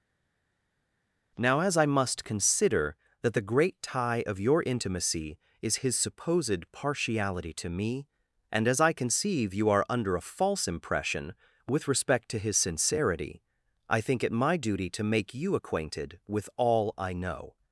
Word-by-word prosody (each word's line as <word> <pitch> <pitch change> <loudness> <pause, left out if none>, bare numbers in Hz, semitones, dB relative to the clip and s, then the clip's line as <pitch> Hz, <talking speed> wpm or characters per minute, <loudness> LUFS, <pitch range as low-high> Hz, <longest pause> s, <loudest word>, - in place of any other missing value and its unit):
Now, 130 +6 +4
as 195 -3 +2
I 155 -1 +6
must 135 -3 +1
consider 105 - +3 0.3
that - - +1
the 100 - -2
great 150 +10 +2
tie 120 -3 -1
of 105 -2 -4
your 145 - +3
intimacy 90 -10 -2 0.2
is 110 -1 +1
his 130 -5 0
supposed 120 - -1
partiality 100 - -3
to 90 - -7
me, 115 +10 -4 0.5
and 110 +3 +2
as 130 +5 +3
I 160 +1 +7
conceive 125 - 0
you 105 +2 +1
are 100 -1 +5
under 115 -6 -1
a 85 - -1
false 190 - -1
impression 85 -2 -3 0.3
with 145 +3 -1
respect 125 -2 +2
to 110 - -4
his 105 -1 -1
sincerity, 85 -5 +1 0.5
I 110 0 +3
think 120 +1 -1
it - - 0
my 135 +10 +2
duty 100 - -3
to 110 - -5
make 110 0 0
you 185 +9 -1
acquainted 75 -1 -5
with 105 -1 -4
all 115 -3 +2
I 95 -1 -4
know. 90 -4 -7
110 Hz, 155 wpm, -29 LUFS, 95-135 Hz, 0.5 s, I